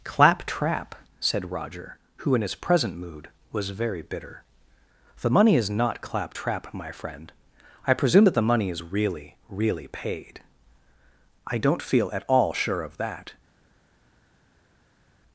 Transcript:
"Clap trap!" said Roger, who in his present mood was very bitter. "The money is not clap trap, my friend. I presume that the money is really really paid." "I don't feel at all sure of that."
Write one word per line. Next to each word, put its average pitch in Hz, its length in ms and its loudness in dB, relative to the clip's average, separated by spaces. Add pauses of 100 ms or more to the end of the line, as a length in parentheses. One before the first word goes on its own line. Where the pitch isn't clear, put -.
"Clap 170 440 4
trap!" - 480 -4 (240)
said 92 320 -4
Roger, 87 480 -10 (180)
who - 160 0
in 117 80 2
his 98 140 -4
present 131 420 0
mood 85 320 -10 (220)
was 101 180 -4
very 101 320 -4
bitter. - 420 -10 (760)
"The 120 100 0
money 190 260 6
is 107 140 2
not 110 320 0
clap - 320 -6
trap, - 420 -6
my 85 200 -10
friend. 76 400 -12 (520)
I 135 80 4
presume 143 300 6
that 208 140 6
the 110 120 4
money 113 220 2
is 85 140 -6
really 87 560 -2 (100)
really 95 400 -2
paid." - 540 -8 (1040)
"I 120 120 -2
don't 139 220 2
feel 104 300 2
at 98 160 -6
all 117 240 4
sure 90 300 -2
of 76 160 -10
that." 104 380 -8 (2000)